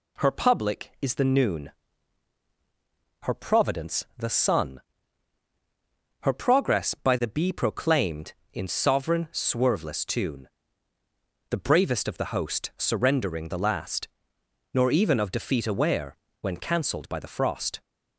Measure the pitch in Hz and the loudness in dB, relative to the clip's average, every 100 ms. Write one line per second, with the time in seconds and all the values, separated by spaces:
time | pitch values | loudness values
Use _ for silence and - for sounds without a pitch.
0 | _ - 143 - 247 190 104 - - _ | _ 0 0 4 2 4 2 -2 -10 _
1 | 131 - 135 135 120 80 71 _ _ _ | -4 0 4 4 4 0 -8 _ _ _
2 | _ _ _ _ _ _ _ _ _ _ | _ _ _ _ _ _ _ _ _ _
3 | _ _ - 120 - 226 131 82 80 - | _ _ -4 -4 2 2 4 -2 -4 -6
4 | - - 117 - - 165 76 65 _ _ | -8 -8 -4 0 2 2 0 -6 _ _
5 | _ _ _ _ _ _ _ _ _ _ | _ _ _ _ _ _ _ _ _ _
6 | _ _ 139 131 - 269 - 104 - - | _ _ -2 0 4 4 4 0 0 -2
7 | 135 127 117 151 185 - 113 - - 156 | 0 2 0 0 -2 0 -2 0 0 2
8 | 95 76 80 - _ 120 95 - 147 135 | 2 -4 -10 -16 _ -8 -6 -2 0 0
9 | 135 170 165 - - 117 127 98 80 - | 0 -2 -2 -4 -4 0 2 0 -4 -8
10 | - 123 92 69 65 _ _ _ _ _ | -4 -2 -2 -6 -16 _ _ _ _ _
11 | _ _ _ _ _ 104 - 165 170 123 | _ _ _ _ _ -6 2 2 4 0
12 | - - 98 101 78 - - _ - 107 | -2 -4 -4 -2 -4 -6 -8 _ -4 2
13 | 123 139 98 80 82 90 104 90 - - | 2 2 -2 -4 -6 -2 0 -2 -4 -8
14 | - _ _ _ _ _ _ 131 127 147 | -8 _ _ _ _ _ _ 2 4 4
15 | 202 123 101 113 - 127 110 101 160 107 | 4 2 0 -4 0 0 0 0 0 0
16 | 71 - _ _ 101 87 - 170 - 80 | -4 -14 _ _ -6 -4 -2 -2 -2 -6
17 | - 80 - - 131 78 - - _ _ | -6 -8 -6 -2 -2 -2 -8 -10 _ _
18 | _ | _